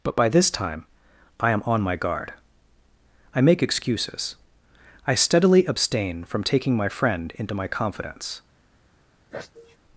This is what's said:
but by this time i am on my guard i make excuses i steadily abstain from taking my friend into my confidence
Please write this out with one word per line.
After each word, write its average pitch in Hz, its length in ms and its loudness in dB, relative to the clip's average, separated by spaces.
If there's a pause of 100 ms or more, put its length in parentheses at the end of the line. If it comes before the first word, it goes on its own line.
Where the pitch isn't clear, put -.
but 139 120 -4
by 117 140 4
this 170 200 4
time 80 360 -6 (540)
i 117 120 2
am 107 140 0
on 113 160 2
my 92 140 0
guard 85 380 -6 (1000)
i 131 60 2
make 170 200 6
excuses - 720 -4 (720)
i 135 80 0
steadily 185 540 6
abstain 98 560 -4
from 104 200 -4
taking 131 320 0
my 104 140 0
friend 92 480 -2
into 104 180 -6
my 95 120 -4
confidence - 760 -8 (1600)